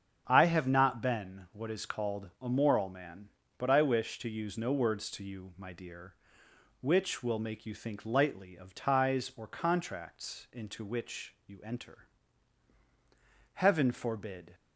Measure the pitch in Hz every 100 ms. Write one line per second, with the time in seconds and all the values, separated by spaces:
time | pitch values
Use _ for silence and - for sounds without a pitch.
0 | _ _ - 131 165 165 131 135 135 120
1 | 127 117 92 95 92 101 110 107 - -
2 | 104 101 95 _ 123 127 143 120 95 92
3 | 87 87 101 _ _ _ 127 139 151 117
4 | 110 - 120 110 107 113 117 143 117 104
5 | - - 98 95 95 87 95 90 90 87
6 | 92 _ _ _ - _ _ _ 127 185
7 | 190 - 120 110 113 113 110 104 117 104
8 | 110 123 147 92 95 90 92 - - 135
9 | 135 135 120 - - - 170 175 - 92
10 | 82 _ - - - 123 107 - 101 117
11 | 113 - - _ - 101 107 120 - -
12 | - _ _ _ _ _ _ _ _ _
13 | _ _ _ _ _ - 185 160 131 120
14 | 120 110 104 92 85 90 _